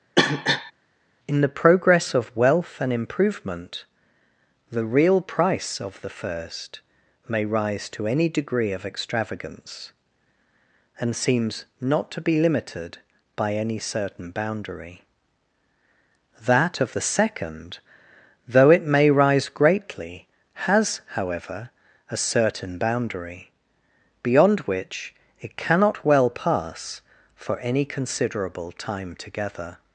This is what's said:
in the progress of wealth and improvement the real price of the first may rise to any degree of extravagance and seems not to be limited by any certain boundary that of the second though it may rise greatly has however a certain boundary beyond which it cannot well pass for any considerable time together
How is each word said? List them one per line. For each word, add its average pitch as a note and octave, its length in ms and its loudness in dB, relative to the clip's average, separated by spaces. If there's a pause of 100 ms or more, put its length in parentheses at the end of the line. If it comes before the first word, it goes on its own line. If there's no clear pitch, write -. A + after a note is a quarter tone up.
(1300)
in C#3+ 120 2
the C#3 80 4
progress F3 640 4
of A#2+ 200 -2
wealth C3+ 460 2
and B2+ 120 0
improvement A2+ 920 -4 (840)
the A#2 140 -2
real D#3+ 360 4
price E3+ 600 -2
of G2+ 200 -10
the G2 80 -10
first - 720 -10 (480)
may A2 160 0
rise G#2+ 460 -2
to G#2+ 180 -6
any D#3 200 0
degree B2 440 -2
of F#2 120 -8
extravagance - 1080 -8 (1040)
and A#2+ 160 -2
seems A#2 500 -2 (160)
not C#3+ 300 -2
to E3 100 -10
be D#3+ 200 0
limited B2+ 580 -2 (380)
by G#2 180 -2
any A2 240 -4
certain F#2 540 -8
boundary F#2+ 720 -8 (1400)
that B2+ 400 2
of A#2+ 160 -2
the G2 80 -2
second E2+ 800 -4 (680)
though C3 220 8
it F3 120 8
may D3 280 4
rise C#3 400 4
greatly B2 760 0 (280)
has - 540 0
however F#2 600 -6 (400)
a A2+ 80 -6
certain G2+ 640 0
boundary G2 720 -4 (720)
beyond E3+ 380 6
which - 540 -6 (240)
it - 200 -14
cannot G3 460 2
well C#3 260 6
pass - 720 -4 (340)
for - 220 -6
any B2 260 -2
considerable G#2 880 -6
time G2 420 -8
together G2 680 -10 (140)